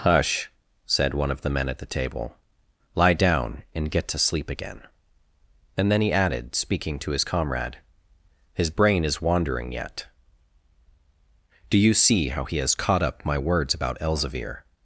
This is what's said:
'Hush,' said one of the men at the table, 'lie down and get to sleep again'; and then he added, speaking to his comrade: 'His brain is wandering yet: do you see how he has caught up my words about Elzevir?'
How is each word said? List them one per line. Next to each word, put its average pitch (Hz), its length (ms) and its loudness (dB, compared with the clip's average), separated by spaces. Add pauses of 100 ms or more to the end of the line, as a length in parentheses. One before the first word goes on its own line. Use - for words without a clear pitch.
'Hush,' - 460 2 (380)
said 69 260 0
one 71 160 0
of 69 120 -4
the 73 80 -4
men 67 200 -2
at 65 80 -6
the - 160 -12
table, 65 420 -6 (600)
'lie 87 180 6
down 76 480 0 (140)
and 78 160 -2
get 82 160 0
to - 100 -6
sleep 78 320 -2
again'; - 320 -10 (960)
and 98 140 2
then 107 100 4
he 107 100 2
added, 76 440 0
speaking 78 420 -2
to 73 140 -6
his 71 120 -2
comrade: 64 540 -2 (800)
'His 82 160 0
brain 101 340 4
is 73 160 -2
wandering 69 500 0
yet: - 360 -10 (1600)
do 104 80 4
you 107 160 6
see 92 360 4
how 67 160 -4
he 80 120 -4
has 67 160 0
caught - 300 2
up - 200 -4
my 73 140 0
words 76 380 0
about 65 260 -4
Elzevir?' 67 640 -4 (220)